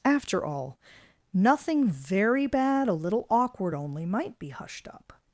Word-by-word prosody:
After 265 -9 +2
all, 135 -3 -7 0.6
nothing 280 - +3
very 200 - +1
bad 270 -1 +2
a 205 - +2
little 175 +8 -2
awkward 225 -8 +1
only 145 +2 -7
might 215 +5 -4
be 150 - -12
hushed 135 - -13
up. - - -22
205 Hz, 145 wpm, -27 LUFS, -, 0.6 s, nothing